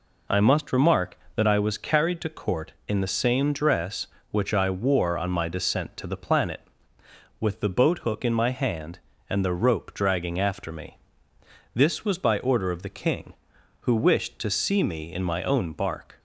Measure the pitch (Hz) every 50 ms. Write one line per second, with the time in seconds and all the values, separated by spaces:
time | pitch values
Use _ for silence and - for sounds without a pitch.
0 | _ _ _ _ _ _ - 101 101 117 139 156 - - - 127 143 170 151 98
1 | 90 - - - - - - - 107 107 104 104 104 107 101 - - - - 151
2 | 156 175 180 165 - 160 - - - - 92 80 80 - - _ _ - 104 98
3 | 98 92 - - - 123 123 131 139 147 143 - 147 151 127 87 85 95 - -
4 | - _ _ - _ _ - 107 95 - - 98 95 95 95 92 107 135 143 120
5 | 92 87 87 80 85 92 92 87 82 82 85 92 - - - 95 85 - - -
6 | - 87 92 - - - 160 151 117 87 80 - _ _ _ _ _ _ _ _
7 | _ - - - - _ _ _ 113 107 98 - - 101 90 - 127 156 175 -
8 | - 117 107 - - 120 117 113 117 123 127 - 139 117 87 80 78 82 87 -
9 | _ _ _ _ _ _ 95 101 95 92 87 87 104 127 113 87 - - _ -
10 | 101 98 95 90 85 87 85 90 98 101 95 - - 82 82 80 78 - - _
11 | _ _ _ _ _ _ _ _ _ - - - _ _ _ 113 135 170 - -
12 | - 214 180 - - 120 107 101 - 127 131 110 95 92 87 85 87 98 - -
13 | - 170 131 82 - - - _ _ _ _ - _ _ _ _ - 127 120 110
14 | 120 - 131 110 - - - _ - 107 - - - - 196 208 170 113 82 80
15 | 78 82 85 90 92 87 82 90 - - 139 127 92 82 - - 101 92 80 -
16 | - _ - _